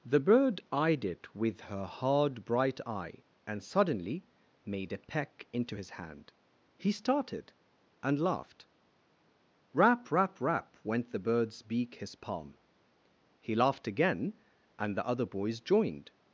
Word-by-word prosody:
The 140 +5 +4
bird 225 - +6
eyed 155 -3 +3
it 90 -1 -7
with 110 -2 -1
her 100 -2 -7
hard, 135 +1 +1
bright 130 +4 +1
eye, 100 -7 -7 0.2
and 105 -2 -6
suddenly 155 - +1 0.4
made 100 -3 -6
a - - -4
peck - - -6
into 120 -3 -3
his 100 -3 -10
hand. 80 -5 -14 0.5
He 195 - +1
started, 255 +6 -1 0.5
and 140 +2 +2
laughed. 180 +4 -2 1.1
"Rap, 240 +1 +6
rap, 190 0 +3
rap!" 165 - -1
went 115 +3 -1
the - - -4
bird's 115 +2 0
beak 120 +2 -3
his - - -10
palm. 70 -3 -8 0.8
He 110 - -3
laughed 125 +4 +3
again, 110 -3 +1 0.4
and 105 -1 -2
the - - -2
other 125 0 0
boys 110 +4 -4
joined. 115 - +2
120 Hz, 140 wpm, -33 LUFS, 105-155 Hz, 1.1 s, bird